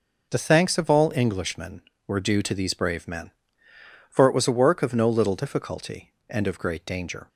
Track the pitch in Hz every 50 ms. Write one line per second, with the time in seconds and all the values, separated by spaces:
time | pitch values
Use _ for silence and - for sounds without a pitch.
0 | _ _ _ _ _ _ - 131 - - 160 160 185 180 - - 165 - 147 147
1 | 156 160 - 131 123 117 101 95 85 - - - 85 90 87 90 _ _ _ _
2 | _ - 101 98 95 113 104 101 101 - 101 95 95 90 - - 95 87 87 82
3 | - - 87 82 87 98 _ _ _ _ _ _ _ _ - - - - - -
4 | _ _ _ - 135 131 - 135 - - 120 120 127 151 175 - - 120 127 117
5 | 113 117 113 113 107 101 95 - 139 - - 143 - - 92 - - - - -
6 | - _ _ _ _ - - 107 101 95 87 - - 90 82 82 _ - 92 90
7 | 87 85 - - - _ _